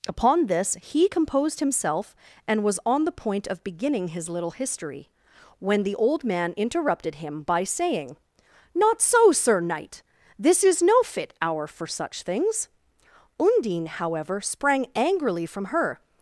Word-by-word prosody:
Upon 285 +7 +3
this 180 +1 0
he 320 - +2
composed 310 -5 0
himself 275 -3 -1 0.3
and 215 -1 +1
was 205 -2 +1
on 270 +6 +2
the 345 - -1
point 205 -7 -5
of 190 -2 -7
beginning 200 - -3
his 170 0 -8
little 170 0 -5
history, 260 0 -7 0.5
when 205 +1 +1
the 200 +1 -3
old 275 +7 +1
man 175 -5 -2
interrupted 220 - -2
him 155 -1 -10
by 170 +4 0
saying: 345 - -2 0.6
"Not 430 +4 +4
so, 460 -5 +8
sir 230 - +4
knight! 170 0 -6 0.3
this 350 +4 +5
is 370 -3 +5
no 455 +7 +7
fit - - -7
hour 160 -2 -1
for 165 +2 -11
such - - -6
things." 435 - -1 0.7
Undine, 205 - +2
however, 165 +3 -5
sprang 275 +4 +1
angrily 245 - 0
from 200 +2 -8
her 335 +7 -1
220 Hz, 150 wpm, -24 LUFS, -, 0.7 s, so